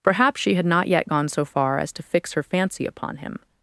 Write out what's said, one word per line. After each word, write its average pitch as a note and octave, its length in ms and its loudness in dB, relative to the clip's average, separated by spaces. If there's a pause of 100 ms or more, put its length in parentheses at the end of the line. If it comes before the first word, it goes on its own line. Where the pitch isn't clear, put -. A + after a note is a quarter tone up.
Perhaps A#3+ 380 2
she G3 140 2
had F3 100 0
not E3+ 220 2
yet E3+ 220 2
gone D3 220 0
so D3 160 -2
far C#3 340 0
as D3+ 140 -4
to E3 100 -12
fix - 300 -2
her D3+ 100 -2
fancy - 420 -2
upon - 320 -8
him. - 220 -12 (240)